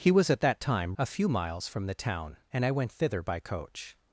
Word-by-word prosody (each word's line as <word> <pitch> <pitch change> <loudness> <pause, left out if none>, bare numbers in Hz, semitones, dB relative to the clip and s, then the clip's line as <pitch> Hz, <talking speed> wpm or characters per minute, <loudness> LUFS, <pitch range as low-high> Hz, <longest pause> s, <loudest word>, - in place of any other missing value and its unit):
He 180 - +7
was 185 -3 +7
at 140 - +3
that 140 -5 +4
time 95 -10 0
a - - +2
few 205 +1 0
miles 85 - -1
from 100 -4 -5
the 95 - -3
town, 80 -3 -5
and 125 -1 0
I 130 - +4
went 135 -4 0
thither 145 - 0
by 85 0 -3
coach. - - -9
115 Hz, 245 wpm, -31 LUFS, 85-140 Hz, -, He